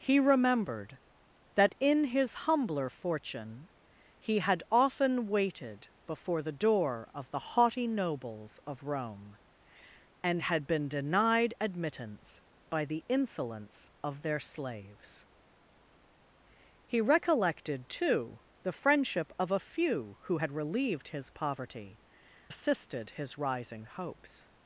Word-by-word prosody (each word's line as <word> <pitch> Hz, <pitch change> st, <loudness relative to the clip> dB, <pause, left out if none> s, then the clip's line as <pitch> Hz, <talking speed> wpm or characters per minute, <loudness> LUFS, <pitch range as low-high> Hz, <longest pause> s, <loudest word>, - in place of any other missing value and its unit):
He 275 Hz, +1 st, +6 dB
remembered, 250 Hz, -, +3 dB, 0.6 s
that, 200 Hz, -1 st, +6 dB
in 295 Hz, +2 st, +5 dB
his 270 Hz, +2 st, 0 dB
humbler 190 Hz, -, +2 dB
fortune, 140 Hz, -, -6 dB, 0.5 s
he 220 Hz, -3 st, +1 dB
had 185 Hz, -3 st, +2 dB
often 255 Hz, 0 st, +4 dB
waited 180 Hz, -, -2 dB, 0.2 s
before 165 Hz, +1 st, -3 dB
the 155 Hz, -1 st, -6 dB
door 170 Hz, -, +2 dB
of 140 Hz, -3 st, -10 dB
the 140 Hz, -, -6 dB
haughty 240 Hz, 0 st, +5 dB
nobles 140 Hz, -, -4 dB
of 140 Hz, -2 st, -10 dB
Rome, 110 Hz, -8 st, -6 dB, 0.9 s
and 175 Hz, -1 st, +1 dB
had 160 Hz, -3 st, +1 dB
been 150 Hz, -2 st, 0 dB
denied 215 Hz, +12 st, +3 dB
admittance 155 Hz, -, -6 dB, 0.3 s
by 160 Hz, -1 st, 0 dB
the 155 Hz, +2 st, -5 dB
insolence 120 Hz, -, -3 dB
of 145 Hz, 0 st, -6 dB
their 150 Hz, -2 st, -1 dB
slaves. 115 Hz, -9 st, -8 dB, 1.6 s
He 235 Hz, -, 0 dB
recollected 210 Hz, -, +3 dB
too 350 Hz, -, 0 dB, 0.2 s
the -, -, -2 dB
friendship 275 Hz, -, +3 dB
of 185 Hz, 0 st, -1 dB
a 195 Hz, -, +3 dB
few 160 Hz, -, -2 dB
who 175 Hz, -4 st, -1 dB
had 155 Hz, -3 st, -2 dB
relieved 160 Hz, -, -2 dB
his 140 Hz, -4 st, -7 dB
poverty, 130 Hz, -9 st, -6 dB, 0.5 s
assisted 130 Hz, -, -2 dB
his 145 Hz, -4 st, -7 dB
rising 125 Hz, -6 st, -4 dB
hopes. 170 Hz, +8 st, -11 dB
160 Hz, 115 wpm, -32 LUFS, -, 1.6 s, He